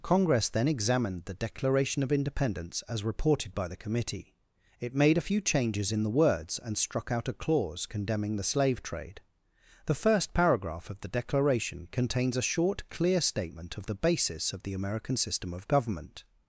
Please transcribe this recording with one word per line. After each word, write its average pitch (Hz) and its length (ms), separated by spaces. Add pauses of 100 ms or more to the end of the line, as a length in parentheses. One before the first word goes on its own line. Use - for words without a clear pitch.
Congress 170 480
then 117 180
examined 113 580
the 95 200
Declaration 135 560
of 131 100
Independence 135 760
as 110 160
reported 113 500
by 95 140
the 87 100
committee. - 580 (440)
It 120 160
made 151 220
a 160 100
few 202 160
changes 107 500
in 107 120
the 107 60
words 110 480
and 107 200
struck - 340
out 120 160
a 120 60
clause 113 520
condemning 104 520
the 95 120
slave 135 320
trade. 80 380 (680)
The 160 80
first 214 380
paragraph 101 580
of 98 120
the 90 60
Declaration 123 840
contains 123 460
a 127 40
short, 180 480
clear 175 300
statement 85 560
of 98 120
the 104 80
basis - 580
of 95 80
the 98 120
American 101 420
system - 360
of 90 160
government. 110 560 (240)